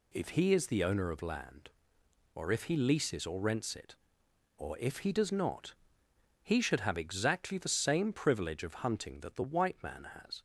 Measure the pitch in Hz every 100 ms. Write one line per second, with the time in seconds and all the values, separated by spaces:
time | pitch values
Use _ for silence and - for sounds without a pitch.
0 | _ 98 - 147 185 190 - 107 87 101
1 | 87 80 85 76 65 65 - _ _ _
2 | _ _ _ - 82 113 - 165 127 151
3 | - 76 85 92 104 110 - - - -
4 | _ _ _ _ _ _ 73 78 123 -
5 | 196 196 208 196 170 - - - _ _
6 | _ _ _ _ - 240 226 - 107 85
7 | 78 95 120 180 - 190 - - - 156
8 | 214 - - 110 82 76 87 - 127 110
9 | - 67 85 - 135 165 185 - 71 67
10 | 69 - - -